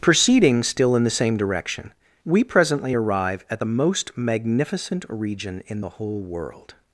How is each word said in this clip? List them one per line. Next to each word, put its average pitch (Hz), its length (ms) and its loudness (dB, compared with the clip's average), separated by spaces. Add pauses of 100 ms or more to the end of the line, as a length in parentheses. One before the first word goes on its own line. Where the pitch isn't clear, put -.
"Proceeding 165 600 4
still 123 320 2
in 117 80 2
the 113 80 2
same 113 260 0
direction, 98 560 -4 (320)
we 190 180 2
presently 147 520 2
arrive 95 560 0
at 110 100 -6
the 113 80 -2
most 135 500 0
magnificent 120 920 -2
region 104 580 -6
in 104 160 -8
the 98 100 -6
whole 104 320 -8
world. 85 540 -10 (180)